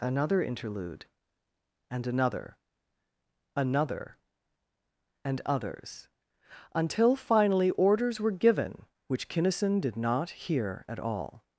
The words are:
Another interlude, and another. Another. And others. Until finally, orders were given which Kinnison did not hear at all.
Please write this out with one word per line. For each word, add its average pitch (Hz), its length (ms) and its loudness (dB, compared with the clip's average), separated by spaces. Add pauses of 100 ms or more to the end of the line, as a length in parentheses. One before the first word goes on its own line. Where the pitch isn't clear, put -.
Another 143 400 2
interlude, 104 640 -6 (840)
and 123 180 -4
another. 123 500 -2 (960)
Another. 139 640 -2 (1040)
And 135 220 -4
others. - 640 -6 (640)
Until 220 420 4
finally, 202 560 4
orders 214 480 2
were 214 120 0
given 180 540 0 (240)
which - 180 -2
Kinnison 190 520 0
did 123 160 -2
not 117 340 0
hear 113 580 -4
at 113 120 -8
all. 101 440 -6 (160)